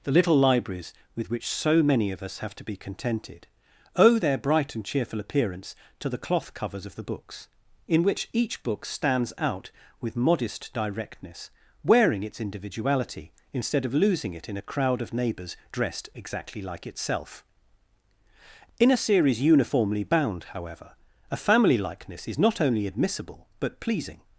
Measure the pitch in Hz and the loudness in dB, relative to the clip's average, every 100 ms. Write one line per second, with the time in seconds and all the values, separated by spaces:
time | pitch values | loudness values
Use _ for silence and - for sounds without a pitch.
0 | - 143 175 147 135 123 110 90 - - | 4 4 6 4 6 4 0 -8 -10 -20
1 | _ - 90 117 - - 151 160 147 127 | _ -8 -4 -4 -4 -4 2 4 4 2
2 | 101 92 95 - 107 - 104 101 - 95 | 0 -4 -8 -8 -10 -10 -10 -8 -10 -6
3 | 120 113 - - - _ _ _ _ - | -4 -4 -6 -20 -20 _ _ _ _ 6
4 | 220 233 165 131 131 156 143 117 101 139 | 6 6 2 0 2 2 0 -6 -4 -4
5 | 117 110 - 143 107 90 - - - _ | -2 -6 -2 0 0 -4 -12 -18 -20 _
6 | 139 123 - 170 - - 104 98 98 - | -6 -6 -2 -2 -2 -8 -6 -6 -10 -10
7 | 107 110 - - - _ _ - - 165 | -8 -8 -8 -18 -18 _ _ -20 0 2
8 | 180 - - 220 240 - - 104 - - | 2 0 -2 -2 -2 -4 -4 -4 -6 -2
9 | 147 127 117 - 151 92 - _ - _ | 0 0 -2 -2 -4 -4 -10 _ -20 _
10 | 117 120 131 165 113 - - 113 107 101 | -6 0 2 2 -2 -6 -10 -6 -4 -6
11 | 104 - 85 - - _ _ _ 143 240 | -10 -12 -16 -16 -18 _ _ _ 4 4
12 | 208 101 104 - 107 98 98 113 113 139 | 4 0 -6 -6 -6 -6 -8 -4 0 0
13 | 120 - 78 _ _ 131 - 143 120 135 | -2 -8 -16 _ _ -6 -2 -2 0 2
14 | 208 160 101 82 - 98 - - 131 123 | 2 0 -4 -8 -8 -8 -6 -2 0 0
15 | 117 117 123 101 90 - _ 123 113 - | -4 -2 -2 -2 -10 -14 _ -4 -4 -4
16 | - 120 101 92 - 113 95 87 113 - | -14 -16 -10 -10 -8 -10 -8 -10 -12 -10
17 | - 107 76 - _ _ _ _ _ _ | -4 -4 -6 -18 _ _ _ _ _ _
18 | _ _ _ _ - - - _ 247 254 | _ _ _ _ -20 -20 -20 _ 4 6
19 | - 196 147 113 147 151 117 131 101 104 | 4 4 4 4 6 6 6 2 2 0
20 | 98 165 135 90 - 95 85 82 - _ | 2 2 2 -4 -8 -8 -8 -12 -18 _
21 | _ _ _ - - 226 208 117 92 87 | _ _ _ -4 4 6 6 4 0 -6
22 | - 87 - 110 214 - 143 110 98 90 | -12 -10 -6 2 2 4 0 2 0 0
23 | 185 - 85 - - _ 123 - - 208 | -2 -2 -10 -14 -20 _ -6 -4 -2 -2
24 | 82 76 _ | -4 -12 _